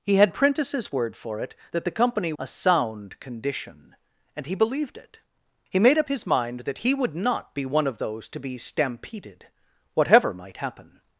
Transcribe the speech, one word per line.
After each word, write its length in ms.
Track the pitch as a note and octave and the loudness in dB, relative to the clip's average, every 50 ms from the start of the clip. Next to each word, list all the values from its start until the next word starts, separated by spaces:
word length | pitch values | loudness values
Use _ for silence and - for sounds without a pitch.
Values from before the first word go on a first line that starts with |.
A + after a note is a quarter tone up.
| _ | _
He 120 | - G3+ | 2 6
had 180 | F#3+ G3+ G3+ - | 6 6 4 4
Prentice's 580 | - C4+ C#4+ C4+ - C#4+ - - C4 G3+ - | 0 0 2 2 0 0 0 0 -2 -2 -2
word 240 | - C3 A#2 A2+ G2+ | 0 -2 -2 -2 -4
for 240 | - - A#2 G#2+ G#2+ | -10 -8 -8 -6 -6
it 160 | B2 - - _ - _ | -6 -8 -10 _ -16 _
that 140 | - E3+ E3+ | -4 -2 -2
the 60 | F3+ | -2
Company 420 | - - A#3 B3 - G#3+ F3+ E3 D#3 | 0 2 0 2 2 -2 -2 -2 -4
a 100 | - D3 | -4 -2
sound 720 | B2+ - - - F#3 F3 D#3 B2+ A2+ A2 G#2+ G#2 F#2+ - _ | -2 0 4 4 6 6 4 2 0 -4 -8 -12 -14 -16 _
condition, 760 | - C3+ A#2+ A#2 A2 C#3+ C3+ - - - D2+ D2 C#2+ - - _ _ _ _ _ _ _ _ | -12 -12 -10 -4 -4 -4 -4 -4 -10 -12 -16 -20 -20 -20 -20 _ _ _ _ _ _ _ _
and 100 | - - | -10 -6
he 100 | C#3+ F#3+ | -6 0
believed 400 | F3+ A3+ A3+ B3+ D4 D4+ - _ | 0 0 0 0 -4 -6 -6 _
it. 240 | - - _ - - _ _ _ _ _ _ _ _ _ _ | -16 -18 _ -20 -20 _ _ _ _ _ _ _ _ _ _
He 100 | - F#3+ | 2 4
made 180 | G#3 B3 D4+ | 6 6 6
up 100 | D#4 D4+ | 4 0
his 180 | - C#4 A#3+ - | 0 -4 -4 0
mind 360 | F#3 D3+ C3 A#2+ A#2+ B2 B2 | 0 0 0 0 -4 -8 -6
that 180 | A#2+ C#3 C3 - | -6 -6 -6 -2
he 140 | - B3 C#4 | -2 -2 0
would 220 | C4+ C4+ F#3 C#3+ | 0 -2 -4 -2
not 380 | E3 G3+ B3 A#3 - - _ _ | -4 -2 -2 -2 -4 -6 _ _
be 120 | C#3+ C3+ | -6 -6
one 220 | C3 C#3 D3+ D3 | 0 0 0 0
of 100 | C#3 A#2 | 0 -2
those 320 | - B2+ A2 G#2+ A2+ - - | -4 -6 -6 -4 -6 -8 -8
to 100 | - D3 | -8 -8
be 180 | B2+ C3+ B2+ | -8 -8 -2
stampeded, 920 | A#2+ - - - - C#3+ C3 A#2+ A#2 - - - G3+ - G#2+ F2+ _ - - _ _ _ _ _ _ _ _ _ | 0 0 2 2 2 0 0 -2 -8 -12 -12 -12 -12 -12 -14 -20 _ -20 -20 _ _ _ _ _ _ _ _ _
whatever 400 | D#3+ C#3+ C#3 G3+ A#3+ A#3 C3 F2+ | 0 6 8 8 8 8 4 -4
might 240 | F2+ F2+ G2 - | -6 -12 -14 -10
happen. 420 | - C#3+ C3 - - F2+ D#2+ _ _ _ _ _ | -8 -8 -8 -8 -10 -20 -20 _ _ _ _ _